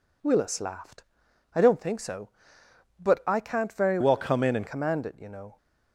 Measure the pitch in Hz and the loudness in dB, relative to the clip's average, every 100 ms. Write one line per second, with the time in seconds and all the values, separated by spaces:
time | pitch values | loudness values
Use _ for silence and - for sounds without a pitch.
0 | _ _ 294 233 107 - 95 92 - - | _ _ 0 2 0 -6 -8 -10 -18 -20
1 | _ _ _ _ _ 165 233 202 165 220 | _ _ _ _ _ 4 4 4 -4 -8
2 | - 95 104 _ _ _ _ _ _ _ | -8 -12 -14 _ _ _ _ _ _ _
3 | 180 180 - 214 220 233 220 - 190 185 | 2 2 2 -2 -2 -4 -4 0 0 4
4 | 135 127 - 127 131 120 101 139 151 160 | 4 2 2 0 2 0 -4 -6 -2 -2
5 | 117 - 104 101 101 _ _ _ _ | -6 -12 -16 -16 -16 _ _ _ _